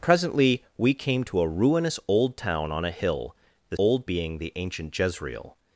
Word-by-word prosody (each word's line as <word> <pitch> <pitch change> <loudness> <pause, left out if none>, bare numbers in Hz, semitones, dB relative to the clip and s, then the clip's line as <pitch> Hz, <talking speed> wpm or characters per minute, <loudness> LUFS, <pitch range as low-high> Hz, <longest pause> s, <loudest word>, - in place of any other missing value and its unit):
Presently 145 -8 +4
we 125 +5 +4
came 130 -2 -1
to 100 - 0
a 85 - +2
ruinous 150 - +2
old 125 +6 +3
town 80 -2 -3
on 80 +2 -3
a 85 - -1
hill, - - -3 0.3
the - - -6
old 125 +6 +3
being 85 -5 -4
the 80 0 -8
ancient 90 -4 -7
Jezreel. 95 -2 -4
105 Hz, 175 wpm, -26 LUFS, 85-130 Hz, 0.3 s, Presently